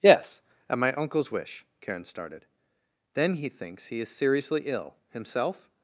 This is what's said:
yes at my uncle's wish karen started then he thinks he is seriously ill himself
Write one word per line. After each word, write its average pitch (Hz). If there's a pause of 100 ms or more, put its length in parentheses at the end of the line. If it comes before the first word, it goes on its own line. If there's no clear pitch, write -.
yes - (280)
at 123
my 127
uncle's 147
wish - (140)
karen 92
started 80 (680)
then 175
he 147
thinks 92
he 117
is 113
seriously 139
ill 101 (140)
himself 123 (140)